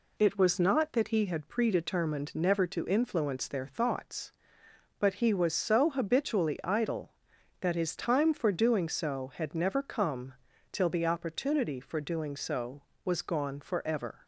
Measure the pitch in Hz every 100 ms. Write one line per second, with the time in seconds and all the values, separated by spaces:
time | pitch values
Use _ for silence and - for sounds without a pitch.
0 | _ _ 208 202 185 - 180 254 311 240
1 | 214 220 196 165 - - 233 180 - 180
2 | 160 151 143 156 175 202 175 170 - 202
3 | 240 175 147 131 - 135 131 - 240 175
4 | - - - _ _ _ - - _ _
5 | 202 - 233 196 170 - - 220 302 269
6 | 202 254 - 208 160 - - 214 214 113
7 | - _ _ _ _ _ 180 170 160 -
8 | - 254 320 302 214 170 233 220 165 -
9 | 156 135 131 - 156 165 180 277 - -
10 | 175 127 131 - _ _ _ - 175 165
11 | 165 170 165 - 269 302 185 131 - 156
12 | 147 165 151 139 - 139 120 143 _ _
13 | - 175 - 160 143 139 - 180 - 156
14 | 117 -